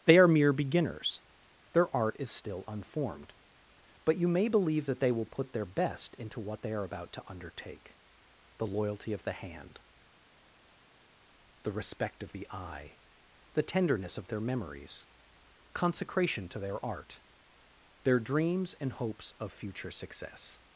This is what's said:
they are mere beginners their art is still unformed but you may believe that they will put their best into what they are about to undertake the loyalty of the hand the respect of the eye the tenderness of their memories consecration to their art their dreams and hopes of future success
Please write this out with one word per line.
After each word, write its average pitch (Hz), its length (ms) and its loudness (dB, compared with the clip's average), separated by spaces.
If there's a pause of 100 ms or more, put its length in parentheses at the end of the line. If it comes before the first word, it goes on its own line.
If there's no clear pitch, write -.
they 165 120 12
are 180 100 12
mere 151 240 8
beginners 139 680 0 (520)
their 170 220 4
art 113 240 2
is 131 120 -2
still 98 360 -4
unformed 104 680 -6 (720)
but 160 140 2
you 175 100 2
may 180 200 2
believe 165 400 2
that 131 120 -2
they 127 120 4
will 113 160 0
put - 260 -6
their 107 120 -2
best 98 500 -4
into 113 240 -10
what 107 240 -8
they 110 100 -4
are 104 100 -2
about 87 280 -8
to - 180 -14
undertake 87 640 -14 (640)
the 113 80 -2
loyalty 104 480 -2
of 101 120 -4
the 98 100 -4
hand - 480 -12 (1800)
the 107 100 -2
respect 104 520 -2
of 90 80 -12
the 95 180 -10
eye 80 480 -10 (560)
the 151 80 0
tenderness 143 560 0
of 92 120 -10
their 107 120 -4
memories 85 640 -6 (680)
consecration - 760 0
to - 100 -8
their 98 240 -6
art 95 380 -8 (800)
their 127 180 6
dreams 165 600 0
and 135 140 -2
hopes - 460 -6
of 104 120 -6
future 95 400 -8
success - 680 -2 (180)